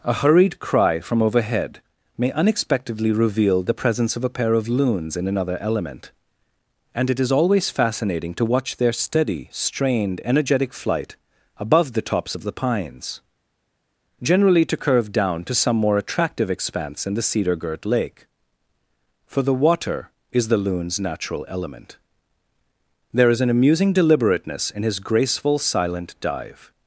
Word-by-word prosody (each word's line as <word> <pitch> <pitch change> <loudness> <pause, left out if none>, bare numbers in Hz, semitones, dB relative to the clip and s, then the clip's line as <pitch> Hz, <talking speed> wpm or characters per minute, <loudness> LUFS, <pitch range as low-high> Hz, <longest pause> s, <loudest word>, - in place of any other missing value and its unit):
A 120 - -1
hurried 175 +6 +6
cry 80 - +2
from 115 +6 -1
overhead 110 0 0 0.4
may 125 +2 0
unexpectedly 130 - 0
reveal 105 -4 +2
the 115 +6 -1
presence 120 -1 -1
of 120 - -6
a 125 - 0
pair 115 -3 -1
of 115 0 0
loons 110 - 0
in 90 +2 -3
another 95 -2 -2
element, 105 - -5 0.8
and 130 +1 0
it 130 0 -1
is 130 0 +1
always 180 +6 +3
fascinating 95 -7 -2
to 115 - 0
watch 130 +3 -1
their 120 -1 +2
steady, 120 - -1
strained, 110 -9 -1
energetic 135 0 +1
flight - - -5 0.4
above 145 +6 +3
the 110 -1 -1
tops - - -3
of - - -12
the - - -4
pines, 95 - -5 1.0
generally 180 +2 +5
to - - -2
curve 125 -7 +1
down 95 -5 -1
to 125 - -5
some 120 -1 +3
more 105 -2 +2
attractive 100 - -1
expanse 75 +3 -4
in 100 - -3
the 115 - -2
cedar 100 -5 +1
girt 80 +2 -7
lake. 120 +2 -2 1.0
For 140 - -2
the 135 0 +1
water 160 +6 0 0.2
is 120 -3 +1
the 115 -2 +3
loon's 90 -2 -2
natural 90 -5 -5
element. 90 -6 -9 1.2
There 125 0 +6
is 120 +1 +1
an 130 - +2
amusing 155 +11 +4
deliberateness 155 - +2
in 105 - -8
his 105 -3 -2
graceful, 130 +7 +1
silent 90 -8 -2
dive. - - -7
115 Hz, 150 wpm, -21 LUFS, 100-130 Hz, 1.2 s, hurried